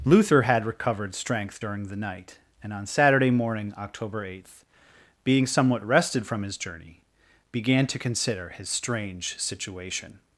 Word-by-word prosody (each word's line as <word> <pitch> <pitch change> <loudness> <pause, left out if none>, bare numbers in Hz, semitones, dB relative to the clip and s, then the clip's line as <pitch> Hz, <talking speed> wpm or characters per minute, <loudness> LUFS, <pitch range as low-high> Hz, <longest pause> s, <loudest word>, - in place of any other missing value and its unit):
Luther 180 -7 +7
had 115 -2 +3
recovered 110 -3 -3
strength 105 0 -4
during 100 -3 -7
the 100 - -11
night, 95 -3 -9 0.3
and 105 - -10
on 100 0 -9
Saturday 135 +1 +6
morning 115 -4 0
October 105 +1 -8
eighth, 95 0 -15 0.6
being 130 0 +5
somewhat 130 -4 +2
rested 130 -2 +3
from 105 0 -4
his 100 -2 -6
journey, 85 -1 -11 0.5
began 130 +3 +3
to 140 +1 -4
consider 115 -8 -2
his 95 -3 -11
strange 100 -7 -3
situation. 95 -1 -6
110 Hz, 145 wpm, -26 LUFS, 100-125 Hz, 0.6 s, Luther